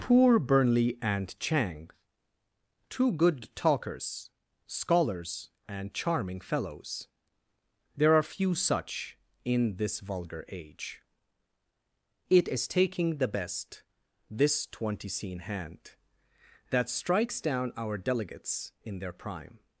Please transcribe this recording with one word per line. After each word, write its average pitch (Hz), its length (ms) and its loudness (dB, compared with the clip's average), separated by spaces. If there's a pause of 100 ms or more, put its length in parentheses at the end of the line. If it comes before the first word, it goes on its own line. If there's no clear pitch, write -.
Poor 247 380 8
Burnley 123 600 4
and 101 400 -2
Chang! 87 520 -2 (960)
Two 254 220 2
good 156 440 2
talkers, - 760 -2 (340)
scholars, 113 840 -2 (180)
and 98 240 -6
charming 104 480 -2
fellows. - 680 -6 (880)
There 156 200 6
are 156 80 6
few 185 320 -2
such, - 600 -2 (280)
in 120 320 0
this 104 220 -2
vulgar 90 500 -6
age. 80 520 -12 (1300)
It 175 200 6
is - 180 -2
taking 175 520 0
the 135 80 2
best, - 560 -8 (460)
this 135 360 0
twenty 107 420 -4
scene 92 320 -6
hand 87 520 -8 (800)
that 123 180 2
strikes - 500 0
down 127 380 -2
our 110 200 -4
delegates - 760 -4 (100)
in 101 160 -6
their 90 140 -6
prime. 90 460 -10 (220)